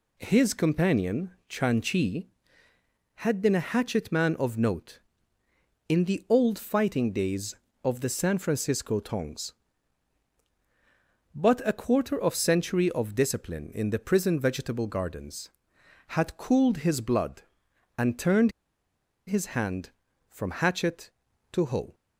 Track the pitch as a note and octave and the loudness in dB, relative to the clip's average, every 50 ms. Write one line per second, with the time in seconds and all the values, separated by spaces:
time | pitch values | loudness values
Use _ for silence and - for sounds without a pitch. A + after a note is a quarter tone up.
0 | _ _ _ _ - - F#3 A#3+ C#4 G#3 - - F3 D#3+ D3+ - E3+ F#3+ D#3 G#2+ | _ _ _ _ -4 2 4 4 4 4 2 0 0 0 2 2 2 4 4 2
1 | F2+ F2+ G2 C#3 F#3+ F#3 - _ _ _ - - C3+ B2 A#2+ A2+ A2 - - F#3 | 2 0 -2 -4 -6 -8 -12 _ _ _ -6 -2 0 2 2 2 0 0 0 0
2 | C#3+ F#2 G2 D#3 - _ _ _ _ _ _ _ _ _ _ _ _ _ _ _ | 0 0 -2 -6 -8 _ _ _ _ _ _ _ _ _ _ _ _ _ _ _
3 | _ _ _ - - A3 A3+ F#3+ G3 G#3 G3 F3+ D#3 - - A#3+ B3 - - A3 | _ _ _ -4 -2 -2 -2 2 2 2 2 2 0 0 0 0 0 2 -2 -2
4 | - - E3+ D#3+ E3 D#3+ D#3+ - C3+ B2 A2+ A2 A#2 A2+ F#2 F2 _ - - - | -2 0 0 2 2 2 2 0 -2 -2 0 2 2 2 0 -2 _ -16 -20 -20
5 | _ _ _ _ _ _ _ _ _ _ _ _ _ _ _ _ _ - D#3 F3 | _ _ _ _ _ _ _ _ _ _ _ _ _ _ _ _ _ 0 2 2
6 | F3+ F3 G3 - - _ A3+ C4 B3 A#3 G#3 - - - - G#3 G#3+ F#3+ - C#3 | 2 2 -2 -4 2 _ 4 4 4 2 0 -4 -8 -2 0 0 0 0 0 0
7 | A#2+ A2+ G2 G#2 G2 F#2+ F#2+ G2 G2 G2+ - _ _ _ _ _ - B2+ B2 B2 | 0 0 0 0 0 0 -2 -4 -6 -8 -12 _ _ _ _ _ -4 -4 -4 -2
8 | B2+ B2+ - - - F3+ G3+ F#3+ - E3+ D3+ C3+ - - C3+ - - - A2 G#2 | -4 -4 -2 0 0 0 0 0 0 -2 -2 -2 0 -2 -2 -4 -2 -2 -2 -2
9 | - - A#2 G2 D#2+ D2 - - - - _ _ _ _ _ _ _ _ _ _ | -2 -4 -6 -6 -6 -6 -10 -12 -12 -14 _ _ _ _ _ _ _ _ _ _
10 | _ _ _ _ _ _ _ _ _ _ _ _ _ _ _ _ _ _ _ _ | _ _ _ _ _ _ _ _ _ _ _ _ _ _ _ _ _ _ _ _
11 | _ _ _ _ _ _ _ C#3+ E3 A3 B3 B3 - G#3+ G#3 - - - A#3+ C#4 | _ _ _ _ _ _ _ 2 4 4 4 4 0 -2 -2 -2 0 2 2 2
12 | B3+ - C#4+ - - E3+ - - - - E3 F3 E3+ - - F3+ F3+ F3 - - | 2 0 -4 0 0 -2 0 0 2 2 2 2 2 0 0 0 0 2 0 -2
13 | A2+ G#2+ G#2 A#2 C#3 - - - - - E2+ D#2 D2+ - - - G#2+ G#2+ G#2+ G#2+ | -4 -2 0 0 0 0 0 -6 -6 -8 -10 -8 -10 -10 -6 -4 -2 -2 -2 -4
14 | - - F#3 F#3+ F#3 F#3+ E3+ C#3+ B2+ C3 B2+ - - - A#2 A#2+ A#2 G#2+ - F#2+ | 0 2 2 2 2 2 0 2 0 0 -2 -2 -6 -6 -4 -4 -4 -4 -2 -4
15 | F#2 F2 D2+ D2 C#2+ D2 - - - - _ _ _ _ _ _ _ - - _ | -4 -4 -6 -10 -14 -12 -14 -14 -16 -18 _ _ _ _ _ _ _ -20 -20 _
16 | _ - - E3 D#3+ - - - - - B3+ C4 C4 B3+ G#3 D#3 C#3+ E3+ D#3 B2+ | _ -4 -2 -2 -2 -2 -4 -14 0 2 4 4 6 4 2 2 0 0 0 0
17 | A2+ A#2+ B2 A2 E2+ C#2+ C#2 - _ _ _ _ _ _ _ _ _ _ _ - | 0 0 0 0 0 -2 -6 -14 _ _ _ _ _ _ _ _ _ _ _ 0
18 | A#2+ B2 A#2 - - F3 F#3 G#3+ A#3 A3 - _ _ _ _ _ _ _ _ _ | 0 0 0 0 2 2 4 6 4 4 2 _ _ _ _ _ _ _ _ _
19 | _ _ _ _ _ - G3 G3+ - - - B2 A2 G2 F#2 F#2 F2+ - _ _ | _ _ _ _ _ -4 -2 -2 -2 -2 -2 -2 -2 0 -2 -4 -6 -10 _ _
20 | _ _ _ _ _ _ _ - G#2 F#2 F2 - D#3+ F3+ F3+ - - E3+ E3 - | _ _ _ _ _ _ _ -8 -6 -6 -2 0 0 0 0 0 -2 -2 -4 -4
21 | - - _ _ _ _ _ _ _ _ - F#3 E3 B2 A#2+ F#2+ - - _ _ | -20 -20 _ _ _ _ _ _ _ _ -2 -2 -2 0 -2 -4 -4 -6 _ _
22 | _ _ _ | _ _ _